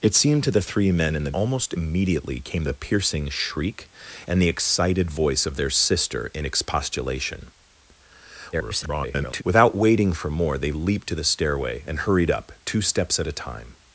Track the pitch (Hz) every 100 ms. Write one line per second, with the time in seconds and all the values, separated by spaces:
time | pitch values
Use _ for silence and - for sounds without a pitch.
0 | 107 - 147 147 139 101 - 107 98 87
1 | 80 78 71 82 113 131 - 87 80 87
2 | 95 80 - 64 - 85 73 - - 104
3 | - 78 71 - - - 85 - - -
4 | - - - 92 87 - - - 90 92
5 | 85 76 78 65 78 71 69 - - 92
6 | - 57 62 - 76 - - 76 65 64
7 | 62 65 - - - _ _ _ _ _
8 | _ - - - - 82 - - - 76
9 | 65 71 67 - 82 104 117 98 110 110
10 | 98 85 76 76 82 69 71 76 87 104
11 | - 80 73 - 80 71 65 67 82 78
12 | - 95 82 90 - - - 110 98 -
13 | 90 - 80 73 - 55 57 - _